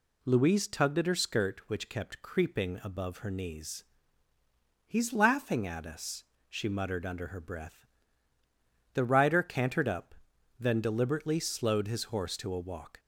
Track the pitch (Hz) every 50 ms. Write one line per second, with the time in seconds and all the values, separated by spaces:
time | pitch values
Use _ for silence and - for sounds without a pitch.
0 | _ _ _ _ _ 127 127 123 131 160 202 202 196 - - - 147 143 143 170
1 | 160 175 180 - - - - 120 101 95 - - - - 107 101 - _ - 113
2 | 92 - - _ - - - 190 180 165 - 113 95 90 90 - - 104 92 95
3 | 92 90 90 - - 104 95 95 92 87 78 78 78 - - - - _ _ _
4 | _ _ _ _ _ _ _ _ _ _ _ _ _ _ _ _ _ _ - 226
5 | 233 233 269 214 208 226 262 285 - - 185 123 101 90 82 82 78 85 78 -
6 | - - - - _ _ _ _ _ _ - - - 107 98 98 95 92 92 87
7 | 87 92 90 87 87 80 90 92 80 - 90 80 78 78 - - _ _ _ _
8 | _ _ _ _ _ _ _ _ _ _ _ _ _ _ _ _ _ _ _ 135
9 | 127 117 131 131 139 147 156 175 175 - - 135 123 127 - 170 143 120 92 85
10 | - _ - - - _ _ _ _ _ _ - 117 123 113 113 110 113 110 113
11 | 127 127 151 156 - 156 156 165 - - - - 120 113 107 107 101 104 117 110
12 | - - - 104 90 - - - - 92 92 90 87 92 90 80 87 - - -
13 | _